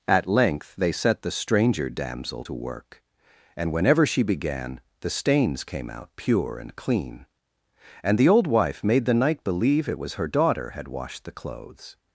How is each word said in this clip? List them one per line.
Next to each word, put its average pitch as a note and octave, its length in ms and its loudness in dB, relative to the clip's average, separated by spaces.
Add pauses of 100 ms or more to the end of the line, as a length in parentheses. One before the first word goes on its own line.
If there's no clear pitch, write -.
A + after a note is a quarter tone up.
At F#2+ 200 4
length F#2+ 500 2
they F2+ 140 2
set A2 300 0
the F2+ 100 -4
stranger G#2 580 0
damsel B1 540 -8
to - 120 -10
work; A#1+ 500 -10 (540)
and E2 160 -2
whenever B2+ 340 4
she - 160 0
began, C#2 580 -4 (200)
the F2 100 -4
stains C3+ 540 0
came B1 260 -8
out A1+ 260 -12
pure C2+ 420 0
and A1+ 160 -14
clean, C2+ 520 -4 (760)
and G#2 160 2
the C3+ 100 6
old G3+ 180 6
wife G#2+ 360 2
made A#2 220 2
the A#2+ 100 2
knight C#3+ 280 0
believe B2 460 0
it C#2+ 100 -4
was D2 160 -8
her E2+ 120 -4
daughter B2 460 0
had C#2 160 -10
washed C2 360 -10
the - 80 -12
clothes. - 680 -14 (160)